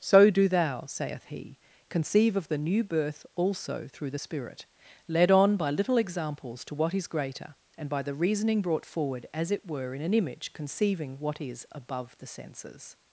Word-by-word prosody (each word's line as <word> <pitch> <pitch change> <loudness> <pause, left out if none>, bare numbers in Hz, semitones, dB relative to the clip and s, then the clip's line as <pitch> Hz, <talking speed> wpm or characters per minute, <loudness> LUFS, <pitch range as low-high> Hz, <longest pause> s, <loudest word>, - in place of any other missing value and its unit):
So 200 0 +10
do 195 0 +5
thou, 165 -8 +1
saith - - -6
He, - - -12 0.3
conceive 205 +6 +3
of 190 -6 -1
the 155 - -1
new 175 +10 +1
birth 155 -6 -2
also 185 +2 -2
through 140 +1 -7
the 145 - -5
Spirit, 145 -3 -7 0.4
led 170 +2 +5
on 195 +2 +7
by 150 -6 -1
little 200 - +1
examples 150 - -3
to - - -10
what 160 +3 0
is 195 -3 -1
greater, 145 -2 -5 0.2
and 150 -2 -7
by 145 -1 -1
the 140 0 -5
reasoning 210 +7 +1
brought 170 -4 -1
forward 135 -6 -4
as 165 +4 -2
it 205 0 -2
were 130 -5 -5
in 135 - -7
an 170 +6 -1
image, 190 - -1
conceiving 155 -3 -2
what 150 +1 -4
is 125 -4 -8
above 125 -3 -8
the - - -14
senses. - - -13
160 Hz, 185 wpm, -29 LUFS, 145-195 Hz, 0.4 s, So